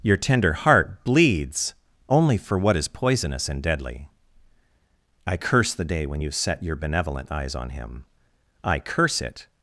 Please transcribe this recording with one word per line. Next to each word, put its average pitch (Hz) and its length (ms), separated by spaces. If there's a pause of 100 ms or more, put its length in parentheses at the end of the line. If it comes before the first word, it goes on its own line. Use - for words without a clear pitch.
Your 101 160
tender 101 360
heart 95 500
bleeds 120 720 (340)
only 147 280
for 98 200
what 98 180
is 73 120
poisonous 104 600
and 69 140
deadly. 69 460 (1200)
I 95 100
curse - 380
the 87 100
day 80 220
when 73 160
you 76 100
set - 320
your 80 140
benevolent 76 540
eyes 71 240
on 62 160
him. 62 340 (580)
I 78 160
curse - 420
it - 260 (160)